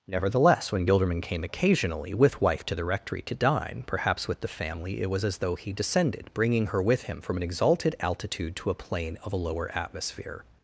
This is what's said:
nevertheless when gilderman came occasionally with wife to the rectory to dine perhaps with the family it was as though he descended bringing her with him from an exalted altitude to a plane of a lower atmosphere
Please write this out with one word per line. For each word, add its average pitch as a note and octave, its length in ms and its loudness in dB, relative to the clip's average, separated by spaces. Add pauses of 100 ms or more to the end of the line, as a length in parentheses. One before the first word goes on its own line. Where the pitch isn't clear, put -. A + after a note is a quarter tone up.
nevertheless G2+ 640 4
when F#2 140 2
gilderman F2+ 380 4
came E2 220 -4
occasionally E2+ 680 0
with C3 280 4
wife E2+ 240 2
to E2 100 -2
the E2+ 80 -2
rectory F2+ 400 -2
to - 120 -6
dine B2 500 0
perhaps - 420 -2
with - 140 -4
the - 60 -4
family E2+ 540 -6
it F#2+ 80 -2
was F#2+ 140 0
as G2+ 140 0
though F2+ 180 0
he - 160 -8
descended - 640 0
bringing A2+ 340 2
her F#2+ 140 0
with A#2 220 2
him D#2+ 180 -8
from F2+ 160 -4
an F2 60 -2
exalted B2 560 2
altitude F2 560 -4
to - 140 -2
a F2+ 40 0
plane E2+ 500 -4
of - 100 -4
a F#2+ 40 0
lower E2 380 -2
atmosphere - 720 -8 (180)